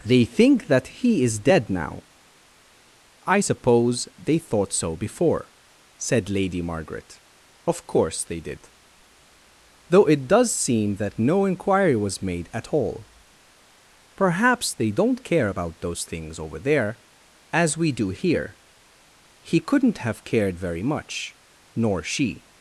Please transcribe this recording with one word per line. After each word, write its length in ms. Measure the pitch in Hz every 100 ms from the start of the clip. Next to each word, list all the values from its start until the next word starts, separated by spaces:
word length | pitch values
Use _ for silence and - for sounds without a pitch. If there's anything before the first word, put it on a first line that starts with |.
"They 200 | 104 127
think 420 | 113 - 247 262 -
that 200 | 131 - -
he 220 | 240 196
is 220 | 123 110
dead 240 | 175 185 110
now." 340 | 90 73 85 _ _ _ _ _ _ _ _ _ _ _ _
"I 160 | - 196
suppose 720 | 196 - - 120 120 123 - -
they 220 | - 160
thought 320 | - 107 95
so 240 | - 87
before," 560 | 82 104 - 165 90 - _ _ _ _ _
said 320 | - 127 95
Lady 320 | 98 95 87
Margaret. 580 | 85 82 76 53 - - _ _ _ _ -
"Of 180 | 165
course 380 | - 135 87 -
they 160 | - 82
did." 300 | 78 67 - _ _ _ _ _ _ _ _ _ _ _ _
"Though 160 | 180
it 220 | 151 147 127
does 280 | 202 247
seem 400 | - - 113 104
that 240 | 101 101 -
no 240 | 117 196
inquiry 540 | 196 180 - 190 190 117
was 240 | 101 -
made 280 | 95 87 82
at 160 | 113 -
all. 380 | 156 101 - - - _ _ _ _ _ _ _ _ _
Perhaps 580 | - 190 170 240 247 -
they 160 | - 113
don't 320 | 104 226 247
care 260 | - 170 104
about 340 | 95 85 82
those 240 | 90 85
things 340 | - 85 78 73
over 200 | 80 78
there 400 | 117 151 104 113 _ _ _ _ _
as 260 | 156 170 160
we 140 | 165
do 180 | 117 98
here. 500 | 92 180 113 - - _ _ _ _ _ _ _ _
He 180 | - 165
couldn't 400 | - 277 247 -
have 260 | 117 104
cared 340 | - 120 98 87
very 240 | 90 85
much, 540 | 117 151 - - - - _ _ _
nor 280 | - 113 92
she." 440 | - - 123 - _ _